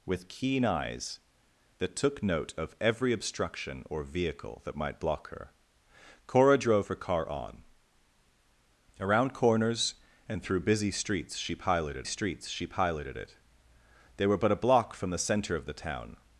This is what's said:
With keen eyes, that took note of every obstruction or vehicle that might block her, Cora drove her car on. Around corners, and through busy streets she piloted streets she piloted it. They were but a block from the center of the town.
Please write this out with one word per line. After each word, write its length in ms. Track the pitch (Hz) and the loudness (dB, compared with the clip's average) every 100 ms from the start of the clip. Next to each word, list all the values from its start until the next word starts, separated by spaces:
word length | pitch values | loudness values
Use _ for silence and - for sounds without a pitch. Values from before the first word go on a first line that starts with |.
With 240 | - 92 - | -4 -6 -6
keen 360 | - 131 135 | -6 -2 2
eyes, 540 | 120 80 60 62 - - _ _ _ _ _ _ | 2 0 -4 -8 -10 -12 _ _ _ _ _ _
that 180 | 92 | -6
took 280 | - 147 143 | 0 -2 0
note 300 | 101 82 - - | 0 0 -2 -6
of 180 | 80 - | -8 0
every 320 | 110 110 127 | 0 2 0
obstruction 720 | 110 - - 87 - - 65 - | 0 -4 -6 -6 -6 -10 -12 -8
or 140 | 78 | -8
vehicle 580 | 69 85 85 71 52 57 | -6 -2 -2 -4 -14 -12
that 100 | 76 | -10
might 240 | 71 73 - | -6 -6 -4
block 300 | 80 73 - | -4 -4 -8
her, 220 | - - _ _ _ _ - - - - | -16 -16 _ _ _ _ -20 -20 -20 0
Cora 300 | 127 135 139 | 4 6 6
drove 300 | 117 107 95 | 4 2 2
her 80 | |
car 320 | 95 - 85 - | -8 -2 -2 -2
on. 360 | 71 55 - - _ _ _ _ _ _ _ _ _ _ _ _ - | -6 -8 -14 -20 _ _ _ _ _ _ _ _ _ _ _ _ -8
Around 340 | 98 107 135 | 2 2 2
corners, 600 | - 120 110 110 117 - - _ _ - | 2 2 4 2 0 -4 -4 _ _ 6
and 140 | 90 | 6
through 180 | - 92 | 8 2
busy 300 | 92 107 101 | 4 4 4
streets 460 | - - 95 69 - | -2 -2 -2 -2 -8
she 180 | - | -6
piloted 520 | 82 - 87 76 65 | -4 2 2 0 -6
streets 460 | 64 - 104 73 - | -8 -4 -4 -4 -10
she 180 | - 85 | -8 -6
piloted 500 | - 90 80 69 64 | 0 0 0 -6 -10
it. 200 | 50 - _ _ _ _ _ - _ - | -12 -16 _ _ _ _ _ -20 _ 0
They 100 | 101 | 2
were 100 | 101 | 4
but 140 | 110 | 2
a 60 | 101 | 2
block 360 | 117 127 110 | 4 4 4
from 180 | - 92 | -6 -4
the 80 | 85 | -4
center 360 | - 107 101 | 0 -2 0
of 100 | 80 | -4
the 80 | 69 | -4
town. 440 | 73 85 65 57 - _ | -10 -8 -8 -10 -20 _